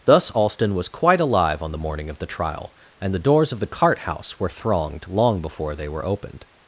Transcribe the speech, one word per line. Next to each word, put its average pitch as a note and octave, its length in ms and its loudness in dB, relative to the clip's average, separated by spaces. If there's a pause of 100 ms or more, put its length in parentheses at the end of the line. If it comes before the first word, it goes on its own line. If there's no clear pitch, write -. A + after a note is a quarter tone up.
Thus D#3+ 260 6
Alston G#2+ 420 0
was F2+ 160 -2
quite F3 320 2
alive F2 400 2
on D#2+ 100 -6
the D#2+ 60 -6
morning D#2 320 -6
of D2+ 80 -10
the - 80 -8
trial, - 500 -8 (240)
and F#2+ 140 -2
the F#2+ 60 -2
doors C#3+ 320 4
of A2+ 80 -8
the G2+ 80 -2
cart - 320 2
house - 400 -8
were F#2 100 -2
thronged D#2 580 -2
long G2+ 360 2
before D#2 320 -6
they D2 140 -8
were D2+ 160 -6
opened. - 420 -6 (200)